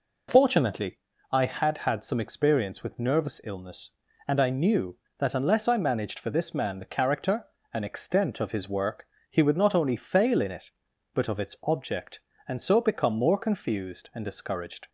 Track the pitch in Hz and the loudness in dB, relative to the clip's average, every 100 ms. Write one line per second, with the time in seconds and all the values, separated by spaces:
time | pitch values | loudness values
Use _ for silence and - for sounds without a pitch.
0 | _ _ - 254 277 175 120 - 98 - | _ _ 4 6 6 4 2 0 -6 -6
1 | _ _ _ 131 127 - 151 151 - 110 | _ _ _ 0 0 0 -2 0 -2 0
2 | - 123 107 - 147 147 98 92 - - | -2 -2 -2 0 2 4 0 -6 -10 -4
3 | 120 151 147 - 110 95 92 87 - _ | 0 0 0 -4 -4 -8 -8 -6 -8 _
4 | _ _ - 139 127 131 175 208 92 - | _ _ -2 0 2 2 2 0 -2 -10
5 | _ _ 135 139 139 214 - 240 156 117 | _ _ -2 0 0 2 2 2 0 -2
6 | 104 - 113 107 - 151 107 95 95 - | -4 -6 -4 -2 -2 -2 -4 -6 -8 -2
7 | 131 143 - 220 - _ _ 113 104 - | 0 0 -2 -2 -6 _ _ -6 -6 -6
8 | - 190 170 - 104 107 92 98 98 - | 0 0 0 -2 -4 -4 -4 -2 -2 -4
9 | - _ _ - 147 151 202 180 139 123 | -20 _ _ 2 2 4 2 2 0 -2
10 | - 190 240 220 98 90 - _ _ _ | 0 2 4 2 0 -6 -12 _ _ _
11 | _ - 120 101 98 - - 151 - 95 | _ -2 -2 -2 -4 -4 -2 -2 -2 -6
12 | - - _ _ - 123 - 214 226 - | -6 -20 _ _ -8 -2 4 4 4 2
13 | 123 110 127 196 220 202 - 104 92 90 | 0 2 2 2 0 -2 -2 -2 -4 -10
14 | - 120 101 - - 92 87 - - | -10 -8 -4 -4 -4 -6 -6 -12 -14